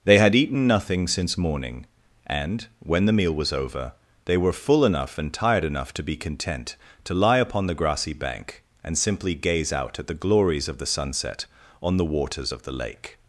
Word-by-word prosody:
They 100 +1 +10
had 105 0 +7
eaten 135 +1 +4
nothing 100 -6 +2
since 90 0 0
morning, 70 -8 -4 0.4
and, 100 +11 -4
when 85 +4 +1
the 110 - +5
meal 90 -6 +3
was 75 -1 -1
over, 65 -1 -5 0.3
they 90 - +2
were 90 0 +2
full 145 +8 +4
enough 75 - +1
and 75 -1 -4
tired 110 -4 +2
enough 70 -5 -4
to - - -6
be 80 - -4
content 75 -6 -6 0.3
to - - -5
lie 105 +7 +5
upon 105 -6 +1
the 85 - -2
grassy 75 -2 -1
bank - - -8 0.2
and 80 -1 -4
simply 95 +1 +1
gaze 80 +1 0
out - - -4
at - - -9
the - - -5
glories 95 -7 +2
of - - -8
the - - -7
sunset 70 -2 -2 0.4
on 90 +1 +1
the 90 - +2
waters 75 -2 -3
of - - -9
the 70 - -9
lake. 65 -2 -9
85 Hz, 200 wpm, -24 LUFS, 75-100 Hz, 0.4 s, They